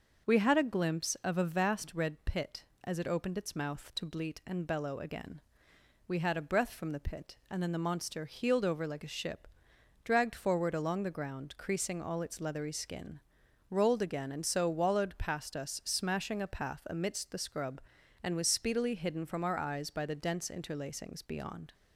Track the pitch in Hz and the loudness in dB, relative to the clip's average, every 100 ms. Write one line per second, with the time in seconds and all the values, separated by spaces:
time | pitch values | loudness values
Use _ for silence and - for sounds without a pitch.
0 | _ _ - 226 214 294 262 196 170 160 | _ _ 6 6 8 6 6 4 2 2
1 | - - 185 175 175 170 190 214 - 165 | -2 -2 0 2 2 4 2 2 -4 0
2 | 160 156 - 185 - - - _ - 170 | -2 0 0 0 -4 -8 -18 _ -4 -2
3 | 170 170 190 180 - 156 147 143 - - | 0 0 0 -4 -4 -4 -2 -4 -8 -8
4 | 165 160 160 - - 185 160 156 143 139 | -6 -4 -4 -6 -4 -4 0 -2 -2 -4
5 | 151 - - 160 _ _ _ - _ _ | -6 -8 -10 -14 _ _ _ -20 _ _
6 | - 180 175 165 147 196 240 - 165 147 | -4 0 0 0 2 2 2 -4 -4 -2
7 | - 160 - - _ 190 175 170 170 175 | -4 -6 -12 -20 _ -2 0 0 0 0
8 | - 160 156 - 240 254 196 156 160 147 | -4 -6 -8 -2 2 4 4 0 -4 -6
9 | 151 - - - - - - - _ _ | -8 -6 -6 -8 -14 -20 -20 -20 _ _
10 | - 233 240 - 196 175 170 160 156 185 | 4 4 4 0 2 4 2 2 0 0
11 | 190 160 139 135 143 - - 196 - 175 | -2 -4 -6 -6 -10 -8 -2 0 0 -2
12 | - 170 170 - 156 151 151 156 - - | -2 -2 -4 -4 -4 -2 -4 -4 -6 -8
13 | - 151 _ _ _ _ _ 190 214 240 | -10 -14 _ _ _ _ _ 4 6 6
14 | 180 143 135 143 165 185 175 160 180 202 | 2 0 -2 -2 0 4 4 4 4 4
15 | 196 - - 151 - 147 139 - - - | 2 -2 -2 -2 -2 -6 -6 -6 -2 0
16 | 185 190 - 214 190 - 139 143 - 170 | 2 0 0 -2 -2 -2 -4 -4 -4 0
17 | 190 - - 185 - 156 135 139 - - | 0 -2 -6 -6 -4 -4 -4 -6 -16 -20
18 | - - 180 165 170 - 226 233 240 208 | -20 -6 -2 2 2 2 2 2 2 0
19 | 170 160 160 170 175 170 147 143 147 - | -2 -2 -2 0 0 0 0 -2 -4 -4
20 | 151 147 170 170 - - - 147 139 147 | -2 -2 -2 -2 -4 -6 -6 -4 -4 -6
21 | - - - 156 139 170 160 _ _ | -8 -10 -8 -6 -6 -8 -12 _ _